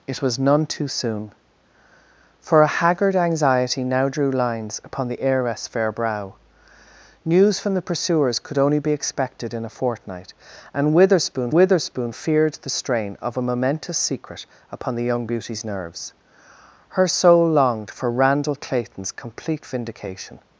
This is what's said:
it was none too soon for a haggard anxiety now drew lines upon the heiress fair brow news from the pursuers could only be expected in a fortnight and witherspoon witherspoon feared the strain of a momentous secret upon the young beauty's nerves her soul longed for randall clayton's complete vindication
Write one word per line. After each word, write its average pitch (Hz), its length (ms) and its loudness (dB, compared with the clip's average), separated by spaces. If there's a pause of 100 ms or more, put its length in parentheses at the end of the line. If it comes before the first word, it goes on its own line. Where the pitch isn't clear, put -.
it 131 140 -6
was 123 180 -2
none 143 260 4
too 147 220 -6
soon 107 440 -4 (1080)
for 156 240 4
a 151 40 6
haggard 180 480 2
anxiety 143 680 2
now 127 260 2
drew 139 220 0
lines 117 520 -2
upon 127 260 -6
the 120 120 -6
heiress 127 460 -2
fair 110 240 -2
brow 107 460 -4 (880)
news 190 360 4
from 196 160 -2
the 180 80 0
pursuers 151 560 0
could - 180 -6
only 143 220 4
be 151 140 0
expected 127 600 -4
in 113 100 -6
a 113 60 -8
fortnight 104 640 -6 (400)
and 151 220 2
witherspoon 170 600 2
witherspoon 170 580 2
feared 156 440 0
the - 140 -12
strain 110 540 -4
of 120 160 -4
a 123 80 -2
momentous 127 500 -2
secret - 480 -6 (260)
upon - 240 -6
the 120 80 -4
young 120 220 -2
beauty's 113 400 -6
nerves 95 480 -8 (760)
her 185 180 2
soul 175 420 6
longed 127 400 2
for - 220 -4
randall 139 460 2
clayton's - 540 -6
complete - 540 -8
vindication 110 760 -8 (180)